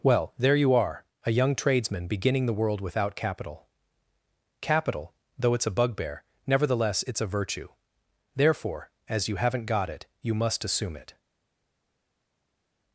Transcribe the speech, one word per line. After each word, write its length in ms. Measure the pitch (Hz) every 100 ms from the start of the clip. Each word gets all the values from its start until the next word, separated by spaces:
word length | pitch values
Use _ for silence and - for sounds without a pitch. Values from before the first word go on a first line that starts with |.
Well, 300 | 135 113 85 -
there 180 | 127
you 180 | 147 139
are; 320 | 123 92 78 _ _
a 60 | 120
young 220 | 113 131
tradesman 520 | 139 139 131 113 92 87
beginning 400 | 101 127 131 123
the 80 |
world 260 | 107 110 104
without 360 | 95 110 101 -
capital. 500 | 104 95 82 73 _ _ _ _ _ _ _ _ _ _
Capital, 500 | - 156 143 87 80 _ _ -
though 160 | 120
it's 120 | 120 110
a 40 |
bugbear, 540 | 95 123 107 80 71 _ _ -
nevertheless 580 | 135 143 120 110 98 -
it's 140 | 113
a 60 | 107
virtue. 440 | 101 101 - 69 _ _ _ _ _ _ 131
Therefore, 560 | 151 151 104 78 - _ -
as 200 | 110 98
you 80 | 92
haven't 300 | 120 123 110
got 240 | 110 90
it, 160 | 73 - _
you 140 | 120 107
must 280 | 113 -
assume 320 | - - 98 76
it. 180 | - _ _ _ _ _ _ _ _ _ _ _ _ _ _ _ _ _ _